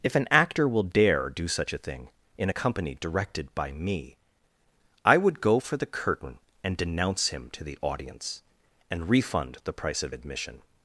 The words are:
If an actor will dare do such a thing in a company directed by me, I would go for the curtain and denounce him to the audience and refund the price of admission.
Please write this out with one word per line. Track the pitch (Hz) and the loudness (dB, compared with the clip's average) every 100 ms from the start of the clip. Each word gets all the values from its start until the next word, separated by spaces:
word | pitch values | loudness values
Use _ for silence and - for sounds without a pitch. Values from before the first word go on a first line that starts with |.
If | 131 | 2
an | 139 135 | 0 4
actor | 151 165 - 147 | 4 4 2 2
will | 113 | 2
dare | 95 104 107 76 67 | 4 6 6 6 0
do | 69 85 | -4 -4
such | - 73 | -2 -4
a | 76 | -6
thing | - 65 64 _ _ - | -8 -10 -14 _ _ -4
in | 98 | -4
a | |
company | - 127 117 82 67 | 0 -2 -2 -6 -6
directed | 82 87 101 - 71 | -4 -2 -2 -6 -6
by | - 71 | -6 -6
me, | 69 92 92 65 _ _ _ _ _ _ _ _ _ | -6 -4 -4 -8 _ _ _ _ _ _ _ _ _
I | 107 156 | 6 6
would | 196 151 | 6 2
go | 107 120 | 2 2
for | - 147 | 2 -4
the | - | -4
curtain | - - 78 67 62 _ _ | -4 -2 -4 -6 -14 _ _
and | 95 90 | -4 -2
denounce | 87 82 92 95 - | -2 0 0 0 -2
him | 69 60 | -4 -12
to | - | -12
the | 73 69 | -12 -4
audience | 73 69 - - - - _ _ _ _ _ | -4 -4 -10 -12 -12 -12 _ _ _ _ _
and | 87 82 | -6 2
refund | 123 123 87 65 - | 2 2 -4 -4 -8
the | - | -10
price | - 80 73 | -6 -4 -4
of | 69 | -6
admission. | 64 69 65 - 62 _ _ | -10 -10 -10 -10 -14 _ _